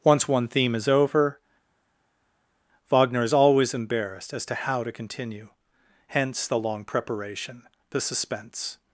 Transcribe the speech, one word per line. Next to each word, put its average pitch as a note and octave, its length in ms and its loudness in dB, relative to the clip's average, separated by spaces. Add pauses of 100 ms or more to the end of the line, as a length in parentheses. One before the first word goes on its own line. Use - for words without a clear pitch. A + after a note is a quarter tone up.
Once D3 240 6
one B2+ 200 2
theme B2+ 260 0
is A2 140 -2
over, C#3+ 520 2 (1500)
Wagner B2+ 320 4
is A#2 120 0
always C#3 400 6
embarrassed G#2+ 580 -6
as B2+ 140 -8
to - 80 -6
how B2+ 280 -4
to A2+ 100 -8
continue. A2 560 -12 (600)
Hence C3+ 400 -4
the B2 120 -2
long A2 260 -4
preparation, G#2+ 800 -6 (280)
the C3+ 100 -4
suspense. - 760 -10 (160)